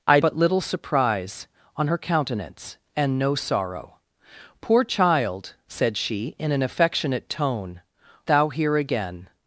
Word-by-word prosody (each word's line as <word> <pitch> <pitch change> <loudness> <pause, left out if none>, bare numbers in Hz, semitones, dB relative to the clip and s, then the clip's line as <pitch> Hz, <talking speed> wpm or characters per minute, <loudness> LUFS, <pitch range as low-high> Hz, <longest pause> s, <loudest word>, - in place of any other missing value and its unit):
I 145 0 +9
but 160 +1 +2
little 170 +4 +3
surprise 125 - -1 0.3
on 150 -1 0
her 170 +3 +1
countenance, 140 - -3 0.2
and 140 -3 +1
no 135 +1 +1
sorrow. 90 -9 -4 0.6
"Poor 230 +3 +4
child!" 160 - +1
said 110 -3 -1
she, 110 +5 -3
in 155 -1 -3
an 140 -2 +1
affectionate 135 -1 0
tone, 105 - -3 0.4
"thou 150 +1 +4
here 150 +1 0
again? 95 -11 -3
140 Hz, 135 wpm, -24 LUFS, 110-155 Hz, 0.6 s, I